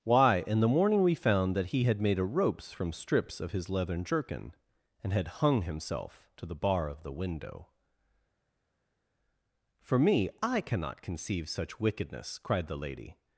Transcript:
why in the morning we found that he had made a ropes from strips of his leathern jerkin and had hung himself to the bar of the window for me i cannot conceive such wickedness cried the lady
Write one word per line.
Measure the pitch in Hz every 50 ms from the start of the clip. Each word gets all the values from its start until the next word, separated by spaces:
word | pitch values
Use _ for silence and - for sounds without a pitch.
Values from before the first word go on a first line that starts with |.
| _
why | 113 120 127 135 123 104 90 -
in | - 107 110
the | 110
morning | 113 127 160 190 208 214 202 185
we | 180 170
found | - - 120 104 95 95 92 92
that | 98 90
he | 87 - 131
had | 123 123 110 101
made | 104 104 98 90
a | 92
ropes | 95 123 180 196 - 85 - - -
from | - - 95 85 82
strips | - - - 156 123 - - - -
of | 92 85
his | - 95 85
leathern | - 95 95 90 85 87 85 90
jerkin | - 165 160 139 - 80 57 50 - - _ _ _ _ _ _ _ _ _
and | - 95
had | 92 104 85 87 - -
hung | 147 147 139 113 87
himself | 90 78 78 - - 82 64 50 50 - - _ _ _
to | - -
the | 80 80
bar | 73 - 98 95 90 78
of | 76 73 76
the | - 78
window | 69 78 92 92 82 76 - - - - - _ _ _ _ _ _ _ _ _ _ _ _ _ _ _ _ _ _ _ _ _ _ _ _ _ _ _ _ _ _ _ _ _ _ _ _ _ _ _ _ _ _ _
for | _ - 135 123
me | 143 202 208 123 95 - - _
i | - 240 254 220
cannot | - - 123 92 78 69 - -
conceive | - - 87 80 - - 101 87 78
such | - - - 85 - - -
wickedness | 107 110 - - 101 73 - 60 - - - -
cried | _ - 113 92 85 76
the | 78
lady | 71 73 71 67 60 55 - - _ _ _ _